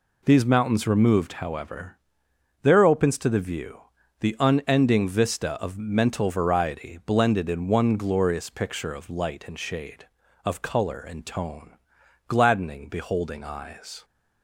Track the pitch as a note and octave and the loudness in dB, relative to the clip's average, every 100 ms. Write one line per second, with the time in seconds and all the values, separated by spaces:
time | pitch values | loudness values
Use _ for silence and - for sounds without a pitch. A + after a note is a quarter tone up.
0 | _ _ - C#3 A#2 B2+ B2+ G#2+ A2+ G#2 | _ _ 4 4 6 2 2 0 2 4
1 | A#2 G#2 E2 - E2+ D#2 D2 - F2+ _ | 6 4 2 -10 -8 -8 -10 -12 -14 _
2 | _ _ _ _ _ _ C#3 F#3+ F#3 D#3 | _ _ _ _ _ _ 4 6 6 4
3 | D3 - B2+ A2 F#2 D#2+ B1+ - _ _ | 2 2 0 0 -2 -8 -8 -16 _ _
4 | _ _ A2 A2 C3+ C#3 - C3+ B2+ A2 | _ _ -4 2 2 2 2 2 4 4
5 | G2 G2 A2+ - E2+ D2+ F#2 G2 G#2+ G#2 | 2 0 0 0 -6 -6 -8 -8 -2 0
6 | A#2+ A#2+ G2+ F2+ F2 F2 E2 C#2+ - - | 0 0 -2 0 2 2 0 -6 -16 -14
7 | - G#2+ A2+ G2+ E2+ E2+ F2+ A2+ A#2 G#2 | 0 2 4 2 0 -4 0 2 2 0
8 | G2+ F#2+ F#2 E2+ - - G2+ - E2 C#2+ | 0 2 2 0 -6 -8 -8 -6 -10 -10
9 | - F2 E2+ C#2+ - E2 - E2+ D2 - | -10 -6 -6 -6 -14 -12 -10 -10 -10 -18
10 | - _ _ _ G2+ - - B2 F#2 C2+ | -20 _ _ _ -8 -6 -4 -2 -2 -6
11 | - E2+ - - E2+ D2 - _ _ _ | -12 -14 -10 -8 -8 -10 -20 _ _ _
12 | _ _ _ A#2 A#2+ G#2 E2+ C#2 D2 F2 | _ _ _ 2 4 2 -2 -10 -10 -10
13 | - F#2 E2 D2+ D2 D2 C#2+ - - - | -6 -4 -4 -10 -12 -14 -14 -18 -18 -20
14 | _ _ _ _ | _ _ _ _